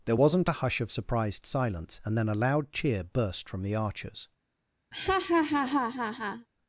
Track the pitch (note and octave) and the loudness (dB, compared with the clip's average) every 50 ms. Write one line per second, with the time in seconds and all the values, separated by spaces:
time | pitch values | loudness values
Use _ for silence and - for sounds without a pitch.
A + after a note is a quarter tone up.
0 | _ - A#2 A2+ C#3 D3+ E3 F#3 E3+ - D3 - - B2+ - - A#2+ - - - | _ 2 4 6 6 6 6 4 2 2 0 0 -2 -2 0 -2 -2 -2 -4 -6
1 | G#2 - B2 A#2 A2 G#2 G2 - - - - C#3 B2+ A#2 F#2+ E2 E2 - - - | -2 -2 0 0 0 0 -2 -4 -6 -4 -2 0 0 0 -2 -6 -8 -10 -12 -10
2 | - G#2+ A2 A2+ A2 G#2+ G#2+ G#2 A#2+ C3 C#3+ D3+ C#3+ - - - - D3 A2+ F#2+ | -4 -2 0 0 2 0 0 2 2 2 2 0 0 -2 -6 -2 0 0 0 0
3 | E2+ E2+ _ C3 A2+ F#2+ F2 - - - - F#2 F#2+ G2+ G#2 A2 G#2+ G#2 - - | -4 -2 _ 0 0 0 -2 -6 -6 -6 -6 -4 -2 -2 -2 0 -2 -2 -4 -6
4 | - G#2 - - - _ _ _ _ _ _ _ _ _ _ _ _ _ - - | -12 -10 -12 -12 -14 _ _ _ _ _ _ _ _ _ _ _ _ _ -12 -6
5 | - - F#4+ F#4+ E4+ - E4+ E4+ D4+ D4 D4+ C#4+ C4+ B3+ C#4 C#4+ B3 A3+ B3 C4 | 0 2 2 2 2 4 4 4 4 4 2 0 0 2 0 0 0 0 -2 -4
6 | A#3 G#3+ A3 B3 A3+ G3+ G#3 A#3 A#3 _ _ _ _ | -4 -4 -4 -6 -6 -6 -6 -8 -14 _ _ _ _